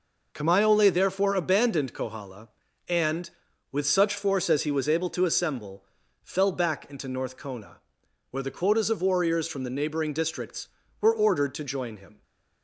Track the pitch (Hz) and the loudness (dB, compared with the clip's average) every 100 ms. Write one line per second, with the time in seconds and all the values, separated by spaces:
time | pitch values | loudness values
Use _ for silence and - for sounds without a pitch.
0 | _ _ _ - 156 185 214 214 208 170 | _ _ _ -2 2 4 4 6 6 4
1 | 190 185 202 196 147 190 240 175 135 - | 0 2 0 0 2 2 4 0 -2 -4
2 | 117 107 98 95 117 _ _ _ - 175 | -6 -6 -10 -14 -16 _ _ _ -4 0
3 | 160 160 175 _ _ _ _ 139 143 - | 0 -2 -6 _ _ _ _ -4 0 2
4 | 202 - 202 196 - 151 147 143 139 165 | 2 2 0 0 2 0 2 0 0 0
5 | 175 175 180 - 170 131 101 98 _ _ | 0 0 0 0 -2 -4 -8 -14 _ _
6 | _ _ - - 196 165 170 147 - 139 | _ _ -6 0 0 2 -2 -2 -8 -10
7 | 135 127 131 - 143 123 95 104 _ _ | -6 -4 -6 -6 -8 -8 -10 -20 _ _
8 | _ _ _ 135 131 - 190 214 190 202 | _ _ _ -4 -4 0 2 2 2 0
9 | 185 180 170 165 151 139 127 135 151 160 | 2 2 2 0 -2 -4 -4 -2 -2 -2
10 | 156 143 160 - 113 - - _ _ _ | -2 -2 -2 -4 -10 -10 -16 _ _ _
11 | 220 226 214 160 143 139 143 139 120 107 | 2 4 2 4 0 -2 -6 -4 -6 -8
12 | 90 71 _ _ _ _ | -16 -20 _ _ _ _